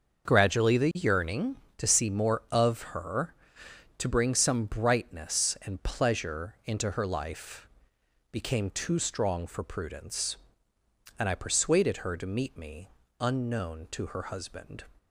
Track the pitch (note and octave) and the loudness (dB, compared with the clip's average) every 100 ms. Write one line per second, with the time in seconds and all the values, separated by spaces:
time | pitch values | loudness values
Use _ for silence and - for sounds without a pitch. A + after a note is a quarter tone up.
0 | _ _ - A2+ G2 A#2+ A2+ B2 D3+ F3+ | _ _ 6 8 8 6 4 6 2 2
1 | B2+ G2 E2 A2 B3 C4+ _ - A2 - | 2 2 2 -2 -4 -6 _ -4 2 2
2 | A2+ G2+ A2 A2 _ A#2+ A#2 A#2 - E2 | 2 2 2 0 _ 4 4 2 -8 -8
3 | F2 G#2 E3+ _ _ - - - - - | -4 -4 -4 _ _ -20 -20 -20 -20 -6
4 | C3 A#2+ A#2+ B2 - B2 G#2+ A2 A#2 A#2+ | 0 2 2 2 2 2 -2 0 4 2
5 | - E2 D#2+ - - - - F#2+ - - | 0 -14 -4 -2 -2 -2 -8 -4 -4 2
6 | B2 A2+ E2+ D#2 F2+ - - G#2+ G#2 G#2+ | 2 2 -4 -6 -8 -10 -6 -2 -2 -2
7 | G2 E2 D#2 D#2+ - - - _ _ _ | -2 -2 -4 -10 -14 -18 -20 _ _ _
8 | _ _ _ A2+ - A#2+ G2 - - E3+ | _ _ _ -8 -2 -2 -2 -4 -2 -2
9 | - - G#2 F2 E2+ - - - D#2 D2 | -2 -2 0 0 -4 -8 -8 -8 -8 -10
10 | F2 - - - - _ _ _ _ _ | -10 -6 -6 -6 -16 _ _ _ _ _
11 | - - G2+ F2+ - - - E3+ D3+ F#2+ | -20 -4 -2 -2 0 0 4 4 4 0
12 | F#2+ E2+ F#2+ G#2+ C3+ - D#2 D2+ G2 _ | -4 -4 -4 -4 -4 -8 -12 -14 -18 _
13 | _ _ A#2+ C3 A#2+ A#2 E2+ D#2+ E2+ - | _ _ -2 0 -2 -2 -4 -8 -10 -8
14 | F#2+ F#2 - F#2+ - F#2 - G2+ - _ | -6 -6 -8 -10 -10 -14 -14 -16 -16 _
15 | _ | _